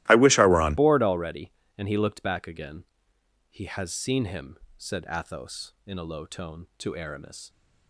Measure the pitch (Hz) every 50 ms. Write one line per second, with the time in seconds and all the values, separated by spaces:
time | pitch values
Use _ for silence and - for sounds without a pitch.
0 | _ - 113 117 131 139 - - 107 95 90 82 80 76 76 110 147 156 147 135
1 | 117 101 92 85 85 82 80 73 87 - _ _ _ _ _ - 101 101 107 104
2 | 107 104 - - - 101 90 87 - 87 82 80 78 71 78 80 - _ _ _
3 | _ _ _ _ _ _ _ _ _ _ _ - 98 82 - - 95 85 - -
4 | - 131 131 135 120 92 95 82 69 65 - _ - - - - - - 107 90
5 | 78 - 82 85 80 - 87 71 64 - - - - - _ _ _ 104 98 92
6 | 82 82 80 76 78 - - - 90 80 78 82 87 _ _ _ - 107 76 87
7 | 82 73 71 69 73 - - - - - _ _ _ _ _ _ _